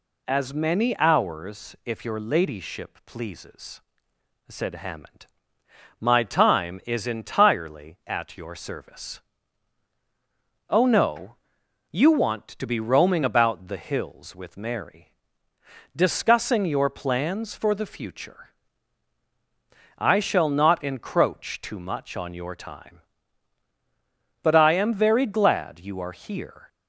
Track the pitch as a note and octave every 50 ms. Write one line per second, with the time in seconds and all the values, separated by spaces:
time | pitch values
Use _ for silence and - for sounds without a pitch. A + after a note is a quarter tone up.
0 | _ _ _ _ _ - C3+ C#3 C3+ B2 C#3 D3+ D#3 D#3 E3+ G3 A#3 B3+ A3+ -
1 | D3+ E3 D#3+ C3+ G#2 F2 D#2+ D#2 E2 G2 G#2+ - - - - _ _ A#2+ A2+ -
2 | - A#2 A2 A2 G#2+ A2 C#3 E3 F#3 D#3 A#2+ F#2+ - - - - F2+ - _ -
3 | _ - - A#2 A#2+ G#2+ F2 - - - _ - - - - - _ _ _ _
4 | _ _ _ _ _ _ _ _ _ - - - A#2 F#2+ E2+ E2+ F#2+ F#2+ E2+ D2+
5 | D2+ - _ _ - _ _ _ _ _ _ _ _ _ _ - - - _ _
6 | - A#2+ A#2+ A#2+ A#2 - - E3+ G#3+ A3+ D3+ G2+ F2 F2 F2+ F#2+ _ A#2+ A#2 A2+
7 | G2 B2 A#2 A2+ A2 - - - G#3 G3+ C#3 F#2 E2 D#2 D#2 D2+ D2 D#2+ F2 _
8 | _ - G2+ F2 E2 - - - E2+ E2 E2+ - - - F2+ D2+ D2 - - -
9 | - - - - _ _ _ _ _ _ _ _ _ _ _ _ _ _ _ _
10 | _ _ _ _ _ _ _ _ _ _ _ _ _ _ E3 G#3+ B3+ B3+ A#3 G3
11 | C3 E2+ D2+ D2+ F2+ G#2+ - _ _ _ _ _ _ _ _ _ _ _ - E3+
12 | B3 D#4+ D#4 C#4+ D#3+ A2+ G#2+ G#2 _ - - - C#3 A#2 A#2+ A2+ A2 A2+ B2+ C#3
13 | E3+ F#3+ F#3 E3 C#3+ A#2+ G2 B2 A#2 A2+ G#2+ F2 F#2 F2+ G2+ F#2 - - C#3+ B2+
14 | F#2+ D2 - C#2 D2+ - - F#2 F#2 E2+ _ G2 G#2 A#2 A#2+ A2 E2 E2 - E2
15 | _ _ _ _ _ _ _ _ _ _ _ _ _ - - - - _ _ C3+
16 | F3 F3 - - - A3 A#3 A3+ - - B3+ G#3+ G3+ E3+ C#3+ C#3 C#3+ C#3 - -
17 | - C3+ B2+ B2+ C#3+ E3 F#3+ G#3+ A3+ G#3 - - - G#3 G#3 F#3 G#3+ - - -
18 | C3 F#2+ - - - - - - - _ _ _ _ _ _ _ _ _ _ _
19 | _ _ _ _ _ _ _ _ _ _ _ _ _ _ _ _ _ _ _ _
20 | G#2 B2 E3+ G#3 - - - F#3+ D#3+ D3+ C#3+ C#3+ D3+ D#3+ F3 - - C#3 C3+ B2
21 | - - - F3 D3 G#2 - _ - - - - - - A2 F#2+ F2 F#2 G#2+ B2+
22 | - - - G#2 F2+ F2 F2 F2 F2 F2 F2+ - - D#2+ D2+ - - - E2 E2
23 | _ _ _ _ _ _ _ _ _ _ _ _ _ _ _ _ _ _ _ _
24 | _ _ _ _ _ _ _ _ _ E3 D3+ D#3+ D#3 D#3 E3 F3+ G3+ A3+ A3+ F#3+
25 | G#3+ G#3+ A3 B3 C4+ G#3+ F#3 A3 G3+ F3 A#2+ E2+ D2+ D#2+ D#2+ D#2+ F2+ G2 F#2+ F#2
26 | F2+ F2+ F2+ - - - G#2 D#3+ E2 - - - - _ _ _ _